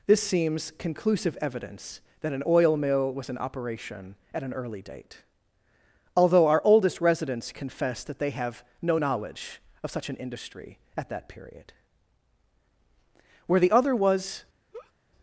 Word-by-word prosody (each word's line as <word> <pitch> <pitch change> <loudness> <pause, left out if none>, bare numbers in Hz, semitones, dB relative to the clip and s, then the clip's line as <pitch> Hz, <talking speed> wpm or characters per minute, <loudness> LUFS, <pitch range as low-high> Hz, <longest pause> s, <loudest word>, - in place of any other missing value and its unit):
This 210 +1 +6
seems 160 -5 -1
conclusive 175 +3 -2
evidence 130 -5 -8 0.2
that 155 -2 -3
an 135 +1 -4
oil 170 -2 +5
mill 135 -2 0
was 135 0 -9
in 125 - -6
operation 115 -7 -8 0.2
at - - -5
an 130 - -6
early 120 -6 -8
date, - - -17 0.9
although 180 -2 +7
our 155 +1 +5
oldest 210 -4 +6
residents 160 -8 0
confess 130 -3 -6
that 145 -3 -11
they 145 -1 -1
have 120 -3 -6 0.2
no 170 -1 +2
knowledge 135 -8 -4 0.2
of - - -6
such - - -6
an - - -6
industry 125 -2 -12 0.2
at - - -7
that - - -8
period. - - -19 1.7
Where 185 +2 +4
the 180 +2 +5
other 255 +3 +5
was 195 -2 +1
155 Hz, 140 wpm, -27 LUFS, 130-180 Hz, 1.7 s, although